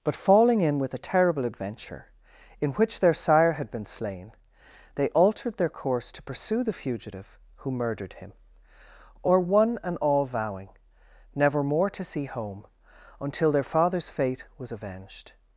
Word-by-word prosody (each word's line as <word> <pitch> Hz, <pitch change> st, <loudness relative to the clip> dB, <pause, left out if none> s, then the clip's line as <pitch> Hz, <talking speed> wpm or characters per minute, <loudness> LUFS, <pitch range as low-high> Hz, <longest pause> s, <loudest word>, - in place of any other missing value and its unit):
But 150 Hz, -, -1 dB
falling 220 Hz, +3 st, +6 dB
in 145 Hz, -4 st, +2 dB
with 135 Hz, -2 st, -3 dB
a -, -, -4 dB
terrible 175 Hz, -8 st, +2 dB
adventure, 105 Hz, -1 st, -9 dB, 0.5 s
in 150 Hz, -1 st, -1 dB
which 220 Hz, +9 st, +1 dB
their 175 Hz, -3 st, +5 dB
sire 165 Hz, +1 st, +5 dB
had 145 Hz, -2 st, -7 dB
been 115 Hz, -4 st, -8 dB
slain, 100 Hz, -1 st, -7 dB, 0.6 s
they 140 Hz, -, 0 dB
altered 210 Hz, +6 st, +2 dB
their 175 Hz, -4 st, +1 dB
course 125 Hz, -4 st, -4 dB
to -, -, -13 dB
pursue 215 Hz, -, -3 dB
the 220 Hz, -3 st, -2 dB
fugitive 105 Hz, -, -9 dB, 0.2 s
who 135 Hz, -, -7 dB
murdered 115 Hz, -7 st, -4 dB
him; -, -, -17 dB, 0.9 s
or 185 Hz, 0 st, +5 dB
one 210 Hz, +5 st, +3 dB
and 175 Hz, -1 st, -4 dB
all 145 Hz, -2 st, +2 dB
vowing, 110 Hz, -6 st, -6 dB, 0.7 s
never 145 Hz, 0 st, +3 dB
more 155 Hz, +8 st, +1 dB
to 190 Hz, -1 st, -7 dB
see 150 Hz, -4 st, -2 dB
home, 105 Hz, -6 st, -9 dB, 0.6 s
until 145 Hz, +3 st, +1 dB
their 145 Hz, -1 st, +2 dB
father's 170 Hz, +3 st, 0 dB
fate 130 Hz, -2 st, -3 dB
was 125 Hz, -3 st, -11 dB
avenged. 95 Hz, -3 st, -12 dB
145 Hz, 160 wpm, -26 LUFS, 115-175 Hz, 0.9 s, falling